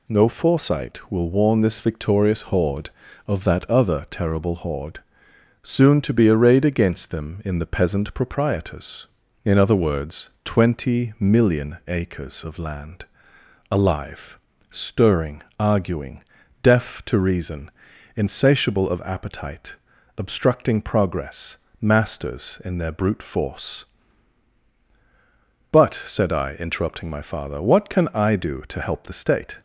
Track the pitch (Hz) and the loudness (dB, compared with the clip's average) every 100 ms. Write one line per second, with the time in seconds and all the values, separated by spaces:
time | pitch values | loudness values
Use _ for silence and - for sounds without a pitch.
0 | _ 107 113 - 165 170 - 76 62 - | _ 4 4 4 0 2 -2 -4 -4 -12
1 | - 92 85 95 107 113 110 - 113 113 | -6 -4 -2 2 2 4 2 0 -4 -2
2 | - 101 104 110 - 95 78 69 - _ | 0 2 2 0 -2 0 0 -4 -10 _
3 | - - - 101 98 87 - 120 104 76 | -20 -16 -6 -2 0 0 2 2 2 0
4 | - - 85 80 85 85 87 71 76 - | -4 -6 -4 -2 -4 -6 -6 -8 -10 -14
5 | _ _ _ _ _ _ - - 139 147 | _ _ _ _ _ _ -8 6 6 6
6 | - 117 110 110 120 131 147 135 98 85 | 2 4 6 6 6 6 4 2 0 0
7 | - 82 73 92 104 87 82 - 90 101 | -6 -8 -8 -8 -4 -4 -4 0 0 0
8 | 101 - 127 - 147 85 - 78 - - | -4 -4 -6 -2 -2 -4 -8 -14 -12 -14
9 | - _ _ _ 107 101 98 101 80 71 | -16 _ _ _ 2 4 4 4 2 -2
10 | 76 - - _ - - 117 120 131 120 | -6 -10 -12 _ -2 2 2 2 -2 -2
11 | 120 - 98 110 110 76 71 80 - 87 | -4 -2 2 4 4 0 -6 -12 -6 -6
12 | 85 - 67 - 80 78 80 73 76 90 | -6 -10 -12 -10 -12 -10 -10 -10 -14 -18
13 | - _ _ _ _ _ _ 101 95 76 | -20 _ _ _ _ _ _ 2 2 0
14 | 71 - - - _ _ _ - - - | -6 -16 -20 -20 _ _ _ -10 -8 4
15 | 113 90 80 73 - - 107 104 87 82 | 4 4 0 -10 -18 -2 2 2 0 -6
16 | 69 67 _ _ _ _ 127 123 - - | -8 -14 _ _ _ _ 4 4 2 -14
17 | - 107 92 90 80 76 71 _ - - | -2 2 2 0 -4 -10 -14 _ -20 -20
18 | _ - 104 - 139 143 - 98 95 90 | _ -4 -2 4 4 4 0 0 0 -2
19 | - 92 101 - 71 73 - - _ _ | -4 -8 -8 -10 -12 -12 -18 -20 _ _
20 | _ - 98 - 131 123 - 110 - 113 | _ -10 -6 0 0 0 0 0 0 0
21 | 95 85 69 - - - _ _ 107 110 | 0 -2 -8 -10 -12 -14 _ _ 2 2
22 | 107 - 67 64 - - 92 90 80 80 | 2 -4 -8 -8 -10 -10 -8 -6 -6 -2
23 | 95 107 - 92 69 - - - - _ | -2 -2 -6 -4 -4 -6 -12 -12 -16 _
24 | _ _ _ _ _ _ _ _ _ _ | _ _ _ _ _ _ _ _ _ _
25 | _ _ _ _ _ _ _ 156 131 - | _ _ _ _ _ _ _ 4 4 0
26 | - - 90 78 69 73 85 - 85 - | -6 -2 0 -2 -4 -8 -8 -4 -6 -6
27 | 82 73 - 78 71 71 95 185 - - | -10 -10 -8 -8 -8 -4 2 2 2 -2
28 | 170 110 104 104 85 67 - - - 87 | 0 0 0 0 -2 -6 -10 -8 -6 -8
29 | - - - 135 - - | -6 -4 -2 -2 -4 -16